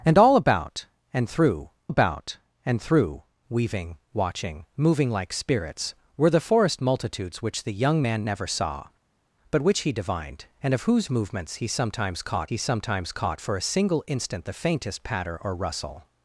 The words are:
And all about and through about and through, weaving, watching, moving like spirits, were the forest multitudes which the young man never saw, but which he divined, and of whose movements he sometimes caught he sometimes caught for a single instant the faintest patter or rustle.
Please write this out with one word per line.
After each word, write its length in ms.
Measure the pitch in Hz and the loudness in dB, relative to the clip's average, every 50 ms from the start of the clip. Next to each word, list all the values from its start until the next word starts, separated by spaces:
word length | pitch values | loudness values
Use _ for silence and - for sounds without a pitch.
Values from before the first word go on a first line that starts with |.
| - | 4
And 120 | 160 160 | 6 8
all 180 | 190 220 262 277 | 8 8 8 8
about 520 | 240 147 - 110 87 73 - _ - - _ _ _ _ _ - | 6 6 4 2 2 0 -6 _ -12 -12 _ _ _ _ _ -2
and 160 | 131 120 - | -2 -2 -2
through 400 | - - 165 135 90 76 69 - _ _ _ | 2 4 4 4 4 0 -6 -12 _ _ _
about 520 | - 143 - 113 90 80 - _ - - - _ _ _ _ _ | -2 2 4 4 2 2 -4 _ -12 -14 -14 _ _ _ _ _
and 160 | 131 123 110 | -2 -2 -2
through, 400 | - - 160 156 110 80 71 - _ _ _ _ _ _ | 2 4 4 4 4 4 -2 -8 _ _ _ _ _ _
weaving, 480 | 117 120 120 107 - 98 85 82 82 - _ _ - | 0 0 0 0 -2 -6 -6 -8 -12 -16 _ _ -2
watching, 520 | 110 95 87 - - - 87 76 80 - _ _ | -2 -2 -2 -2 -6 -8 -8 -8 -10 -16 _ _
moving 320 | - 147 165 165 135 147 123 | 2 2 2 4 4 2 0
like 240 | 113 98 92 - - | 0 -2 -4 -4 -8
spirits, 600 | - - - 139 107 82 73 - - - - - _ _ _ _ | -8 0 0 0 0 0 -6 -8 -8 -8 -10 -10 _ _ _ _
were 140 | - 147 170 | 2 4 4
the 100 | 156 160 | 4 4
forest 400 | - - 220 226 214 139 - - | 2 4 4 4 4 2 0 0
multitudes 640 | 131 127 131 127 - 113 - - 95 90 - - | 0 0 0 0 -2 -6 -6 -6 -8 -8 -8 -6
which 220 | - 110 - - - | -6 -6 -6 -4 -8
the 100 | 117 101 | -6 -4
young 280 | 98 123 143 160 160 | 0 0 2 2 2
man 240 | 139 117 113 110 104 | 2 0 0 -2 -2
never 220 | 110 101 - 95 | -4 -4 -4 -4
saw, 420 | 90 - - 92 80 71 69 - - _ _ _ _ _ _ _ _ _ _ _ _ | -6 -2 -2 -2 -2 -2 -8 -12 -16 _ _ _ _ _ _ _ _ _ _ _ _
but 140 | - 151 139 | 0 2 4
which 180 | 185 208 - | 4 2 2
he 100 | - 160 | 0 -2
divined, 540 | 117 117 90 107 92 82 78 71 78 - - _ _ _ | -2 -2 -2 -2 -4 -4 -4 -10 -14 -16 -18 _ _ _
and 120 | - 131 131 | 0 0 0
of 100 | 123 - | 2 2
whose 260 | 220 240 233 196 - | 2 2 2 2 0
movements 460 | 131 117 104 - - 98 85 - - | -2 -2 -2 -2 -4 -8 -8 -8 -8
he 120 | - 123 | -8 -6
sometimes 540 | 110 - - 127 107 - - 104 95 87 - | -4 -2 -2 -2 -2 -2 -4 -4 -4 -4 -6
caught 300 | - - - 92 - | -6 -4 -4 -4 -2
he 120 | - 120 | -2 -4
sometimes 540 | 107 - - 123 107 - - 104 95 87 - | -4 -2 -2 -2 -2 -2 -2 -4 -4 -4 -6
caught 300 | - - 110 90 - - | -6 -4 -4 -4 -4 -4
for 160 | - - 104 | -4 -4 -4
a 60 | 92 | -2
single 420 | - - - 190 202 196 175 147 - | -2 -2 0 0 2 2 2 0 0
instant 380 | - 143 123 - - - 90 - | -2 -4 -4 -4 -6 -8 -8 -8
the 80 | - | -10
faintest 500 | - - - 165 170 - - 104 - - | -10 -4 -2 0 0 0 -2 -6 -10 -8
patter 360 | _ - 117 95 90 87 85 - | _ -6 -4 -4 -4 -6 -8 -6
or 120 | - 104 92 | -4 -4 -2
rustle. 500 | 87 92 85 80 - - 73 - - - _ _ _ | -2 -2 -4 -4 -6 -8 -10 -12 -14 -20 _ _ _